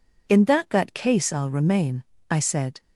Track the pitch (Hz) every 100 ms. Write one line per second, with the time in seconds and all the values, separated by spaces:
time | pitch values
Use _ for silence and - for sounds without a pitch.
0 | _ _ _ 202 202 294 330 202 175 -
1 | 240 226 - 151 139 139 156 196 143 127
2 | - _ _ 160 - 151 131 - _